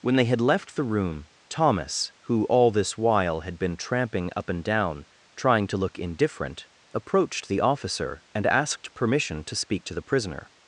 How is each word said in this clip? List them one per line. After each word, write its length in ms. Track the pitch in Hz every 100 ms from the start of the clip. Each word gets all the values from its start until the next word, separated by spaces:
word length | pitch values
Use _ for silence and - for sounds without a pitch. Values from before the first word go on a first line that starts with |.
When 140 | 120
they 100 | 131
had 160 | 117 123
left 340 | 120 190 -
the 80 | -
room, 440 | 131 107 92 78 78 _ _
Thomas, 640 | - 156 98 71 - - _
who 240 | - 117
all 260 | 107 123 120
this 260 | 104 95 -
while 440 | 113 107 90 80
had 180 | 92 87
been 180 | 92 82
tramping 540 | - 123 123 98 90
up 140 | - -
and 140 | 87
down, 420 | 85 107 92 76 76 _ _
trying 320 | - 135 113 98
to 100 | 101
look 220 | 95 -
indifferent, 720 | 90 82 151 - 69 - - _ _
approached 560 | - - 196 170 - -
the 140 | 98
officer 640 | 117 143 101 - 67 73 _
and 140 | 107 101
asked 480 | 113 147 - -
permission 480 | - 117 143 - 78
to 120 | 87
speak 300 | 107 - 95
to 100 | -
the 80 | 82
prisoner. 500 | - 131 104 69 - _